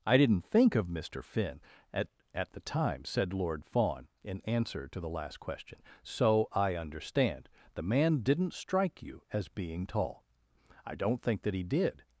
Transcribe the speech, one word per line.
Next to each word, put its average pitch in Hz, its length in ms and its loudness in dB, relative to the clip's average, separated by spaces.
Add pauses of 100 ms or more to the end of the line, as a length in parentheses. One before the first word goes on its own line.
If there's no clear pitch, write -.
"I 123 120 6
didn't 113 240 6
think 233 320 4
of 98 160 0
Mister 80 320 -6
Finn 78 400 -4 (320)
at 104 140 -2 (260)
at - 200 -4
the - 60 -12
time," 80 460 -2
said 95 280 -2
Lord 85 300 -2
Fawn 82 440 0 (160)
in 98 220 -8
answer 113 420 -2
to - 120 -10
the 82 100 -4
last 78 300 -6
question. - 380 -10 (240)
"So 110 520 2
I 98 200 2
understand. 80 720 -2 (280)
The 82 80 -6
man 135 400 2
didn't 147 320 2
strike - 480 -2
you - 180 -12 (100)
as 107 160 -2
being 87 380 -4
tall." - 400 -4 (600)
"I 76 80 -8
don't 104 260 -2
think 110 220 -2
that 101 100 0
he 92 80 -2
did." 131 420 -2 (160)